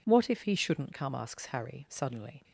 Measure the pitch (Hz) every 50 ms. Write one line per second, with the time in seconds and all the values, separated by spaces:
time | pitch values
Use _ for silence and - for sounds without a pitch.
0 | _ 220 220 240 226 - 233 - - 208 202 - - - 160 - 139 - - -
1 | 143 135 135 120 113 - - - - - - 127 113 120 127 135 143 _ - -
2 | 143 135 120 113 104 117 - 139 - _